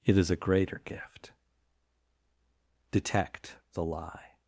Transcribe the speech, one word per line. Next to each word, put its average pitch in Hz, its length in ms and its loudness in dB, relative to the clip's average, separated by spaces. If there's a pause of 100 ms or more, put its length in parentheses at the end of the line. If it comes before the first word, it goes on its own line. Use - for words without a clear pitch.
It 98 140 6
is 90 140 4
a 90 40 2
greater 95 480 0
gift - 480 -16 (1600)
detect - 640 -2 (160)
the 90 100 -4
lie. 82 520 -8 (140)